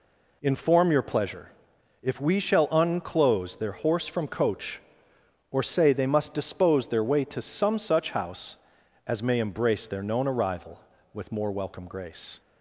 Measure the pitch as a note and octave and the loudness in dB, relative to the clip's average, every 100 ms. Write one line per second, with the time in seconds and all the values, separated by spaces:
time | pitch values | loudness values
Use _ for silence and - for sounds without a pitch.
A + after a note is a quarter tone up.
0 | _ _ _ _ C#3+ C3+ - E3+ F3+ D3 | _ _ _ _ -2 0 4 6 6 2
1 | B2 A#2 G#2 F2 E2 - _ _ _ _ | 2 0 -2 -6 -16 -20 _ _ _ _
2 | B2+ B2+ C#3+ G3 - F#3 D3 D#3+ E3+ F3 | -6 -2 0 0 4 2 4 2 2 0
3 | - D#3+ C#3 G#2 F2+ - A2 - D#3 E3+ | -2 4 4 4 -2 -6 -6 -2 0 0
4 | - F3+ D3+ - C3+ F#2+ - - _ _ | -2 -6 -6 0 0 0 -10 -14 _ _
5 | _ _ _ _ _ C3+ - - D#3 C3 | _ _ _ _ _ -4 -2 4 4 4
6 | C3 D3 - D3+ - - F3+ D3 A#2 A2+ | 2 0 0 -8 -8 0 2 2 2 -2
7 | A2 D3 C3+ - - - G3+ G#2+ - - | 0 0 -2 -8 -8 -2 0 -2 0 0
8 | - A2 F2+ F2+ - - _ _ _ _ | 0 -6 -6 -10 -14 -16 _ _ _ _
9 | - A2+ A#2+ B2 G#2+ F#2 A#2 G#2 - G2 | -6 -2 0 0 -2 0 0 0 -4 -6
10 | G2+ A#2 C3+ B2 G2 F2 - E2 _ _ | -4 -2 -2 0 -2 -4 -10 -20 _ _
11 | _ G#2+ - G#2+ G#2 G2 F#2+ - F2+ F#2+ | _ -12 -8 -4 -4 -4 -6 -8 -10 -10
12 | F2 - - - _ _ | -10 -12 -14 -16 _ _